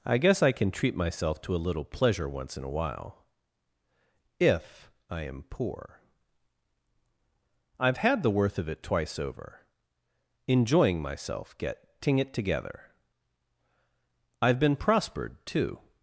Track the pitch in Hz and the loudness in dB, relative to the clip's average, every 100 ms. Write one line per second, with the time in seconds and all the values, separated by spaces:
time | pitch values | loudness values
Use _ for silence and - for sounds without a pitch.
0 | - 123 175 190 147 - 98 - 135 - | 0 2 4 4 2 2 -2 0 -2 0
1 | 85 - 80 76 - 90 85 78 73 - | -4 -2 -4 -4 -4 -2 -2 -4 -6 0
2 | 127 92 71 69 67 - 67 73 80 50 | 0 0 -4 -6 -10 -10 -6 -4 -4 -6
3 | 50 - _ _ _ _ _ _ _ _ | -12 -18 _ _ _ _ _ _ _ _
4 | _ _ _ _ 165 87 - - - _ | _ _ _ _ 4 4 -2 -20 -20 _
5 | _ 85 73 67 - - 117 - - - | _ -8 -8 -10 -14 -6 -6 -6 -14 -20
6 | _ _ _ _ _ _ _ _ _ _ | _ _ _ _ _ _ _ _ _ _
7 | _ _ _ _ _ _ _ - 127 - | _ _ _ _ _ _ _ 0 0 2
8 | 226 269 131 101 101 - 78 76 - 90 | 0 2 2 2 2 0 -4 -6 -2 -2
9 | 78 - 71 - 50 - _ _ _ _ | -2 -4 -6 -8 -16 -18 _ _ _ _
10 | _ _ _ _ - 127 113 165 123 85 | _ _ _ _ 0 2 4 4 4 2
11 | 71 71 - 50 - - 73 - _ _ | -4 -8 -8 -8 -10 -8 -8 -8 _ _
12 | - 135 135 - 95 71 50 - - _ | 0 2 0 -4 -2 -2 -4 -14 -20 _
13 | _ _ _ _ _ _ _ _ _ _ | _ _ _ _ _ _ _ _ _ _
14 | _ _ _ _ 120 127 147 143 - 220 | _ _ _ _ 2 4 2 4 2 2
15 | - - 58 64 - 165 92 - _ _ | 0 -8 -8 -10 -6 -2 -2 -4 _ _